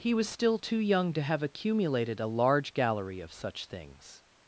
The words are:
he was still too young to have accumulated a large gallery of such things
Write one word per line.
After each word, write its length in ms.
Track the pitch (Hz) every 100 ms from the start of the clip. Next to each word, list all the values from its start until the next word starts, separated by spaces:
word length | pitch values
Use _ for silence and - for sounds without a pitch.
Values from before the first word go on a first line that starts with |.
he 140 | 233
was 120 | 226 214
still 300 | - 233
too 220 | 220 - 226
young 360 | 208 190 180
to 60 | 156
have 220 | 143 156
accumulated 760 | 147 - 214 220 170 127 117 110
a 60 | 113
large 460 | 113 123 143 143
gallery 460 | - 120 107 95 92
of 140 | 82
such 320 | - 101 -
things 580 | - 92 73 69 - - _ _